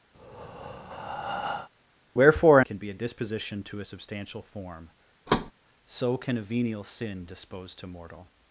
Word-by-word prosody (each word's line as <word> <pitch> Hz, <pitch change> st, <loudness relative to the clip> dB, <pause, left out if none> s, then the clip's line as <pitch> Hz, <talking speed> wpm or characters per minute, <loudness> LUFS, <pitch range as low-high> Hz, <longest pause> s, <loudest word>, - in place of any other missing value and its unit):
Wherefore 150 Hz, +1 st, +9 dB
can 105 Hz, -5 st, -10 dB
be 105 Hz, +1 st, -10 dB
a -, -, -9 dB
disposition 110 Hz, -2 st, -6 dB
to 105 Hz, 0 st, -11 dB
a -, -, -8 dB
substantial 100 Hz, +1 st, -10 dB
form, 85 Hz, -5 st, -15 dB, 0.9 s
so 125 Hz, 0 st, -2 dB
can 130 Hz, -1 st, -3 dB
a 115 Hz, -, -4 dB
venial 115 Hz, -1 st, -3 dB
sin 100 Hz, -4 st, -7 dB
dispose 95 Hz, 0 st, -12 dB
to 95 Hz, -, -13 dB
mortal. 90 Hz, 0 st, -17 dB
105 Hz, 120 wpm, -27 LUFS, 95-120 Hz, 0.9 s, Wherefore